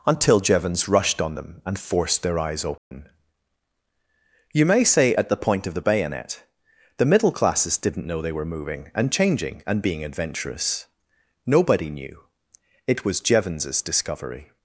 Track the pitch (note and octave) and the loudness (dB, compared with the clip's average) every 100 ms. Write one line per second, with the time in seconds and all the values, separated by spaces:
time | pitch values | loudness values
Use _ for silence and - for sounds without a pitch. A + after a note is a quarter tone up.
0 | - D3+ - G#2+ G2 F#2 F2 F2 - G2 | 0 2 4 4 6 2 2 -4 2 2
1 | G2 - E2 D2+ C#2+ E2 F#2 G2 - F2+ | 2 -2 -4 -6 -12 -12 -8 -8 -2 -2
2 | E2 - F2+ E2+ D#2+ D#2 E2 D2 _ C2+ | 0 -2 -2 -2 -2 -4 -6 -8 _ -20
3 | D2 _ _ _ _ _ _ _ _ _ | -20 _ _ _ _ _ _ _ _ _
4 | _ _ _ _ _ D3+ D#3 A3 A3+ - | _ _ _ _ _ 2 4 4 4 4
5 | B2+ - G2 G2+ - G2 F#2+ E2+ G#2 G#2+ | 4 2 0 0 0 0 -2 -2 0 2
6 | D#2 C#2 - - _ _ _ _ _ - | 0 -6 -10 -16 _ _ _ _ _ 0
7 | C3 G3+ G#3 - F#2+ E2 E2+ - G#2 E2+ | 4 4 4 2 0 0 -2 -2 -2 -4
8 | D#2 D#2+ D#2+ D#2 D#2+ D#2+ D2 C#2+ C#2+ - | -6 -4 -4 -4 -6 -6 -8 -10 -6 -4
9 | C3+ - G3 B2+ C#2 - - G#2 G2 D#2+ | -2 2 2 0 -4 -8 -4 -2 -2 -2
10 | D2+ C#2+ E2 C#2+ - - - - - _ | -6 -6 -6 -6 -8 -6 -6 -6 -12 _
11 | _ _ _ _ - D3 F3 G2 D#2 D2 | _ _ _ _ 2 2 4 2 0 -8
12 | C2+ C#2 _ _ _ _ _ _ - B2+ | -12 -16 _ _ _ _ _ _ -2 0
13 | G2+ F2+ - A2+ F#2+ D#2 C#2+ C#2 - D#2+ | 0 -2 2 2 2 -6 -6 -6 -4 -4
14 | - D2+ C2 B1+ D2 _ | -4 -8 -8 -12 -16 _